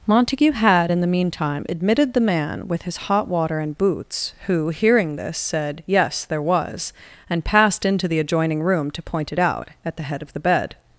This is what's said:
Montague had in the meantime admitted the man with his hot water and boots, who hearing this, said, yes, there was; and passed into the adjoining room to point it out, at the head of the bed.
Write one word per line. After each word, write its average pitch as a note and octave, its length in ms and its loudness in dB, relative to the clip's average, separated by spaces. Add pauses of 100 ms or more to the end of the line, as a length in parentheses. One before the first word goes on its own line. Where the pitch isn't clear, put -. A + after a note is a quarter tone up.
Montague B3 460 4
had F#3+ 380 4
in F3 120 2
the F3 40 2
meantime E3+ 640 0
admitted A3 460 2
the A#3+ 80 2
man D#3+ 460 0
with F3 160 -4
his - 120 -8
hot G3+ 320 -2
water D#3+ 320 -2
and D3+ 160 -4
boots, - 580 -4 (120)
who E3 240 0
hearing G3 460 2
this, - 220 -6
said, D3+ 480 -4
yes, F#3 420 0
there D3+ 140 -2
was; - 520 -2 (340)
and E3+ 160 -2
passed G#3+ 400 4
into F#3+ 240 2
the D#3+ 120 0
adjoining D#3 420 0
room E3 300 0
to E3 100 -12
point D#3 300 -4
it D3+ 60 -2
out, D#3+ 340 0 (120)
at E3 140 -6
the D#3+ 60 -6
head C#3 180 -6
of D3 100 -14
the - 80 -8
bed. D#3+ 360 0 (220)